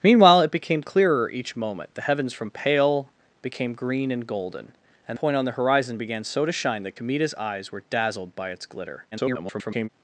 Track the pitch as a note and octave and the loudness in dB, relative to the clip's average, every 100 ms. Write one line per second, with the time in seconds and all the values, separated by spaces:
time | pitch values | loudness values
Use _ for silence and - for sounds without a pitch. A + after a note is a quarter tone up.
0 | F#3+ A#3+ F#3 F3+ D#3 E3+ - D#3 - F#3+ | 8 10 10 10 6 0 -2 -4 0 2
1 | F#3+ C#3 A2 B2 A#2+ A#2+ A2 F#2+ - - | 4 2 0 -4 -8 -6 -6 -6 -10 -6
2 | - C#3+ B2+ - G#2+ - C#3+ C#3+ C#3+ C#3+ | -2 0 -2 -6 -10 -4 0 4 4 2
3 | C3+ _ _ _ C3 - B2 A#2 B2+ C3 | -4 _ _ _ -10 -6 -6 -4 -4 -2
4 | C3+ B2 A#2 G#2+ F#2 D2 A1+ _ _ _ | -2 -4 -4 -6 -6 -10 -16 _ _ _
5 | - A#2 D3+ C#3+ B2+ A#2 B2+ C#3 B2 A2+ | -12 -4 -2 0 -2 -2 2 2 0 -8
6 | A2+ A2 A2 D3+ D#3 F3 C3+ A2 F#2+ - | -6 -8 -6 -2 -2 -2 -4 -4 -8 -8
7 | A#2+ C#3+ D#3 - G#2+ G2+ F#2+ G2+ _ A#2+ | -6 -2 -2 -4 -6 -8 -10 -14 _ -2
8 | A2+ G2+ F#2 - F#2 F2+ - - E2 C#2 | -2 -4 -12 -10 -10 -10 -14 -12 -12 -12
9 | - A2 C3 B2 F2+ G#2+ A2 A2 A2 _ | -14 -4 -4 -2 -6 -8 -6 -6 -6 _